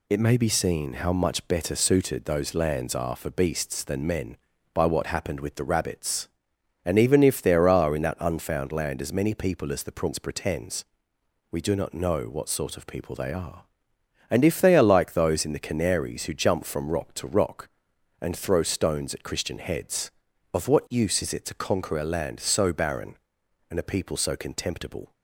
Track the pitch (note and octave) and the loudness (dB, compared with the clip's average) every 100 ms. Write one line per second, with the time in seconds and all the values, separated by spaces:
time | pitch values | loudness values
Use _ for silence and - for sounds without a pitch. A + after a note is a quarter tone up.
0 | _ G2+ A#2 A#2+ A2+ - F#2+ D#2+ C#2+ C2 | _ 2 4 4 2 2 2 0 -2 -4
1 | E2+ F2+ F2 - _ E2+ - - - F#2 | -2 0 0 -2 _ -4 -2 -2 4 4
2 | - C2 C2 D2+ C#2+ E2 D#2+ C2+ B1 C2 | 2 -6 -4 -4 -2 -2 0 -2 -4 -4
3 | B1 B1 - D#2+ F2+ - - - - C#2 | -4 -6 -8 0 0 0 -6 -8 -6 -4
4 | D#2 E2 A1+ - _ _ _ - E2 D#2+ | -2 -4 -6 -14 _ _ _ 0 2 2
5 | - D#2+ - C#2+ C#2+ - C#2 E2 - - | 0 -4 -4 -6 -8 -6 0 0 -2 -8
6 | - - - _ _ _ _ _ F2 G2+ | -6 -6 -6 _ _ _ _ _ 2 4
7 | B2 C#3+ C#3 - F#2+ E2+ F2+ F#2 D2+ D2+ | 8 8 8 6 4 6 6 6 4 0
8 | D#2+ - E2+ D#2+ - D2+ C#2 D#2 D2+ C2 | -2 -2 -2 -2 -4 -4 -4 -4 -4 -6
9 | C#2 F2+ G#2 G#2 F#2+ F2 D2+ C#2 - - | -4 -2 -2 -2 -4 -4 -6 -6 -8 -6
10 | E2+ - - - G2 D2+ A1 - - _ | -6 -4 -8 -6 -4 -4 -6 -10 -12 _
11 | _ _ _ _ _ E2+ F#2 G2+ F2+ - | _ _ _ _ _ -4 -2 -2 -2 -2
12 | F2+ D#2 A1+ C#2+ - - D2 - - C2+ | -2 -2 -4 -8 -6 -6 -6 -8 -12 -12
13 | - - C2 F2+ E2+ - _ _ _ _ | -10 -8 -6 -6 -8 -14 _ _ _ _
14 | _ _ _ A#2+ D#3 - F#3 E3+ G#2+ F#2 | _ _ _ 4 4 6 6 8 8 6
15 | F2 - D#2+ D#2+ D#2 D2+ - D#2 F2 F2 | 4 0 2 0 -2 -6 -4 0 2 0
16 | B1+ A#1+ - D2+ - E2+ - C#2+ C#2+ D#2+ | -2 -8 -8 0 0 0 -4 -8 -2 -4
17 | - - C2+ G2 E2+ - - _ _ _ | -4 -12 0 0 0 -4 -20 _ _ _
18 | _ _ F2 F2 - F2+ D#2 - F2+ D2 | _ _ -6 -6 2 2 2 0 0 0
19 | C#2 - - D#2 - B1 - D2+ - - | -6 -10 -6 -6 -6 -8 -6 -6 -4 -8
20 | - _ _ _ _ F#2 B2 C#3+ - A#2+ | -8 _ _ _ _ -4 2 2 2 0
21 | G#2 - - D2+ - - - G2 - D#2 | 0 0 -4 -6 -8 -10 -2 -2 -2 -4
22 | D#2 E2+ C#2+ A1 - - F#2+ E2 D#2+ B1+ | -2 -4 -4 -6 -2 2 2 2 -2 -2
23 | G1+ - _ _ _ _ _ E2+ - G2 | -8 -16 _ _ _ _ _ -6 -2 -4
24 | - C#2+ - C#2 C#2+ - F2+ E2 - - | -4 -4 -4 -4 -6 -6 -6 -6 -10 -12
25 | - _ | -16 _